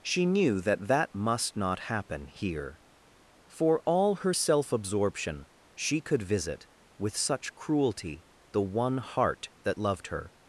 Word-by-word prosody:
She 180 0 +2
knew 180 - +4
that 95 +2 0
that 140 +5 +3
must 115 +3 0
not 95 -3 -1
happen 95 - -5
here; 75 0 -7 0.7
for 160 0 +2
all 190 +5 +4
her 185 0 0
self 150 -5 +3
absorption, 100 - -1 0.3
she 150 +3 0
could 145 -9 0
visit 100 -2 -3 0.3
with 105 +1 -4
such - - 0
cruelty 135 - -1 0.3
the 105 - +2
one 115 +7 0
heart 120 -6 -1
that - - -1
loved 100 -3 -2
her. - - -8
105 Hz, 145 wpm, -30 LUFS, 95-150 Hz, 0.7 s, knew